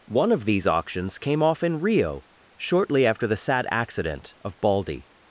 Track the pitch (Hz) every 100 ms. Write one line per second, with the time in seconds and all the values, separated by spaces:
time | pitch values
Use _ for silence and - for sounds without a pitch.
0 | - 110 202 196 104 101 92 82 - 92
1 | 95 - 139 151 156 160 170 160 190 202
2 | 85 69 _ _ _ _ - 180 - 139
3 | 123 110 113 107 - 127 - 113 117 -
4 | 78 69 - - 104 - 107 98 87 67
5 | - _ _